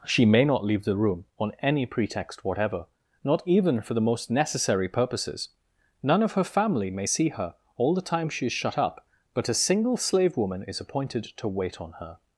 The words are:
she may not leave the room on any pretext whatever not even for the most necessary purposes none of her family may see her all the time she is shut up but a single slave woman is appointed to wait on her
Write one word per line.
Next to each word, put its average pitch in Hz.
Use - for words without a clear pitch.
she -
may 113
not 127
leave 104
the 101
room 98
on 104
any 143
pretext -
whatever 95
not 143
even 175
for -
the 113
most 113
necessary 113
purposes -
none 165
of 214
her 190
family 175
may 98
see 160
her 90
all 139
the 180
time 165
she -
is 117
shut -
up -
but -
a 117
single 226
slave 185
woman 95
is 92
appointed 127
to 110
wait 95
on 85
her 82